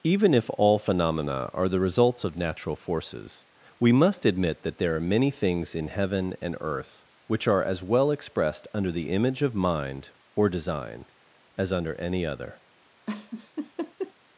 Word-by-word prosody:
Even 195 Hz, +2 st, +5 dB
if 115 Hz, -3 st, +4 dB
all 105 Hz, 0 st, +6 dB
phenomena 80 Hz, -9 st, -1 dB
are 90 Hz, +1 st, +1 dB
the 95 Hz, 0 st, +1 dB
results 120 Hz, +7 st, +3 dB
of 90 Hz, -5 st, -4 dB
natural 85 Hz, -3 st, -4 dB
forces, -, -, -7 dB, 0.4 s
we 120 Hz, -1 st, +7 dB
must 180 Hz, +9 st, +5 dB
admit 90 Hz, -5 st, +1 dB
that -, -, -5 dB
there 85 Hz, -2 st, 0 dB
are 80 Hz, -, -2 dB
many 110 Hz, +11 st, +3 dB
things 90 Hz, -, -2 dB
in 80 Hz, -2 st, -4 dB
heaven 95 Hz, -2 st, -2 dB
and 85 Hz, -1 st, -4 dB
earth -, -, -7 dB, 0.2 s
which -, -, -1 dB
are -, -, +4 dB
as 95 Hz, -1 st, -3 dB
well 125 Hz, +9 st, +4 dB
expressed 145 Hz, -, -2 dB
under 100 Hz, -4 st, -1 dB
the 85 Hz, -2 st, -5 dB
image 125 Hz, -, +1 dB
of 140 Hz, -4 st, +1 dB
mind 75 Hz, -9 st, -2 dB, 0.2 s
or 105 Hz, -, +5 dB
design 80 Hz, -9 st, -5 dB, 0.5 s
as 95 Hz, 0 st, -1 dB
under 85 Hz, -3 st, -2 dB
any 90 Hz, 0 st, -3 dB
other. 75 Hz, -4 st, -8 dB
95 Hz, 160 wpm, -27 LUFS, 85-115 Hz, 0.5 s, we